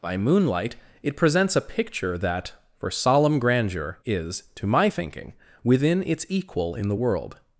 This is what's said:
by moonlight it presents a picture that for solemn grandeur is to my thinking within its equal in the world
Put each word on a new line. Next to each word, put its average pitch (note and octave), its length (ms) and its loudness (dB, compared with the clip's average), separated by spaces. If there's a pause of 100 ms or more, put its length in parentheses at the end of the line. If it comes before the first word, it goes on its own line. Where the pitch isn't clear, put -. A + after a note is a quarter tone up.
by F2+ 160 -4
moonlight A#2 580 2 (280)
it - 120 -2
presents F3 400 2
a C#3+ 60 4
picture - 560 -4
that F2+ 360 -4 (240)
for F#2+ 120 -6
solemn D3 480 4
grandeur A2 680 0
is E2+ 400 -4 (120)
to - 100 -8
my C#3+ 240 4
thinking - 460 -6 (300)
within C#3+ 400 4
its - 240 -2
equal F2+ 480 -4
in G2+ 140 -2
the G#2 60 0
world G#2 460 -2 (200)